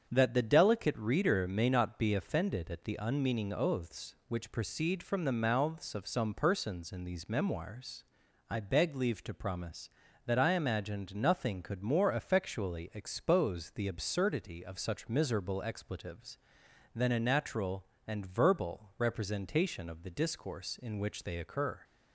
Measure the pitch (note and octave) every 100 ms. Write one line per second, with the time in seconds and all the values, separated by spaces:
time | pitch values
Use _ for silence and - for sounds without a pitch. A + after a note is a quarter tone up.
0 | _ B2 B2+ A#2+ A2+ C#3+ G3+ A3+ D#3 -
1 | G#2+ D3+ G3 G2 F#2 G2 B2 B2+ A2+ -
2 | A2 G2+ - D#3 G3 G#2+ E2+ - - G#2
3 | A2 C#3+ C3 A#2+ G2+ G2+ D3+ B2 E2 -
4 | - - _ G#2 - - A2 - D#3+ F#3
5 | - G3 D#3 A#2 A2+ B2 D3+ D#3+ - G#2
6 | - B2 A2 G2+ D#3+ G3 - F2+ E2 F2+
7 | F2+ F2 - A#2 G3 F2+ E2 A#2 - -
8 | _ _ _ _ _ A2+ G2 C3+ E3+ C#3+
9 | B2 A2 - G2+ G2+ F2+ E2+ - - _
10 | - _ - A#2+ D3+ F#3 C#3+ G#2+ G2 G#2
11 | F#2 G2+ C3 F#3 B2 F#2 - F#2+ G2+ D#3+
12 | G3+ A2+ - F#3+ - - F#2+ E2+ E2+ A2
13 | - - - F3+ B2+ F2 E2 - G2 F2
14 | - - G3 C#3 - E2+ F#2 F#2+ - G#2
15 | - B2 D3 A2 F#2 F#2+ G2+ - - E2+
16 | F2 F2 - - _ _ - - - A2
17 | B2 A#2 A#2+ C#3 - A#2 F#2+ F#2+ - _
18 | - G#2+ F#2+ F#2+ D3+ F3 F2 E2+ - -
19 | A#2+ A#2 G2+ G2+ F#2+ D#3 F#3+ - E2 E2
20 | F2 E2+ D#3+ - F#2+ E2 - - A#2 G#2+
21 | G#2 - - E2+ D#2+ - C#3+ - - _
22 | _